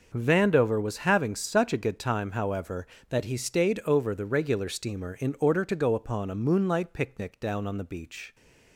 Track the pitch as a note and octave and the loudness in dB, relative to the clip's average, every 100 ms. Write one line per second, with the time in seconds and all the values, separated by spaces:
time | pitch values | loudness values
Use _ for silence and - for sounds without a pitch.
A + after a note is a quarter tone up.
0 | _ A#2+ A#2+ F3 G3+ D3+ A2+ A2 G#2 - | _ -4 2 4 6 6 4 2 -2 -2
1 | F3+ G3 B2 G2+ - G#3+ A3+ A#2 A2 G2 | 2 2 2 -4 0 2 2 0 -2 -2
2 | C3 A2 G2 A2 G2+ G2 F#2 F2+ - - | -2 -2 -2 -2 -2 -2 -4 -8 -8 -20
3 | _ B2 G#2+ B2+ - E3+ F3+ A3+ - D3 | _ -4 -2 -6 -2 0 2 0 2 2
4 | A#2 G2+ G2+ C#3 D3 G#2+ F#2+ - A#2 G2 | 2 -4 -2 -2 0 -2 -2 -6 -6 -6
5 | F2+ F#2 C3+ C#3 D3 E3 F#3+ E3+ C#3 A2+ | -6 -4 -4 2 2 2 0 0 2 2
6 | - A2 G2 G2 B2 F#3 F#3+ E3+ F3+ - | 0 -4 -2 -2 2 2 2 0 -2 -6
7 | C3+ - F#2+ _ G#2+ G#2 G2+ G2 F2 F2 | -6 -6 -10 _ -4 -2 -4 -6 -6 -10
8 | E2 - - _ _ _ _ | -10 -14 -16 _ _ _ _